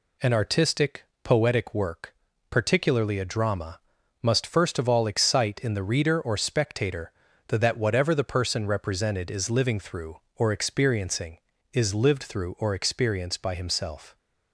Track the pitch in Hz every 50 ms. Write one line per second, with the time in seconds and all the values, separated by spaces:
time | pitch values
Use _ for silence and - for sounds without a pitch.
0 | _ _ _ _ - 127 120 110 101 - - - 160 - - - 147 139 _ -
1 | _ _ _ _ _ - 127 113 110 120 120 117 - - - 104 101 85 82 _
2 | - - _ _ _ _ _ _ _ _ - 156 - - - 180 - 165 131 117
3 | 110 104 104 98 95 92 - 113 110 110 101 90 78 80 85 - _ _ _ _
4 | _ _ _ _ - 117 113 - - - - 165 175 165 - - 127 123 120 117
5 | 113 107 98 - - - - 135 117 104 101 - - 117 107 101 95 95 117 143
6 | 147 160 160 165 - 120 107 - - - _ 156 143 - - - 113 95 87 85
7 | 82 - _ _ _ _ _ _ _ - 123 110 117 117 113 117 107 107 104 127
8 | 143 156 165 139 123 - - 127 120 - - 120 107 101 104 101 - 107 98 90
9 | 110 107 101 92 87 87 98 101 98 - 113 127 131 127 110 101 - - - 90
10 | 80 80 80 - _ _ _ - 117 110 104 - - - _ - 139 135 120 107
11 | 95 92 - - 90 82 82 _ _ _ _ _ _ _ - 127 113 95 101 107
12 | 117 143 147 135 - - - 107 90 87 92 - 110 107 98 92 - - - -
13 | 131 117 104 92 90 90 - - - 95 90 85 90 87 - - 95 82 76 -
14 | - - - _ _ _ _ _ _ _